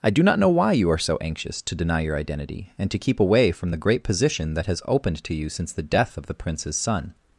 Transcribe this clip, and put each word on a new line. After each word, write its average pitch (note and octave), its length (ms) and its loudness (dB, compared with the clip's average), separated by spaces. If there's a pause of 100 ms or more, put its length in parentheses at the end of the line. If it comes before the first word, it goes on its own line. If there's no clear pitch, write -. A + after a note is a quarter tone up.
I A3 60 4
do G3+ 140 4
not G3+ 160 4
know G3 100 4
why F3+ 240 4
you G#2 160 4
are D#2+ 80 4
so - 240 0
anxious - 400 -6
to - 140 -6
deny E2 260 0
your D#2 160 -2
identity D2 640 -8
and G2 100 -2
to - 80 -4
keep - 220 -2
away G#2 320 6
from F2 200 -4
the E2 80 -2
great G#2+ 240 2
position F2+ 520 0
that E2 120 -2
has F2 200 -2
opened G2+ 380 -2
to - 100 -6
you D2+ 160 -4
since - 240 -8
the - 80 -6
death F#2 340 0
of D2 100 -10
the F#2 80 -8
Prince's - 440 -6
son." G#2 360 -4 (240)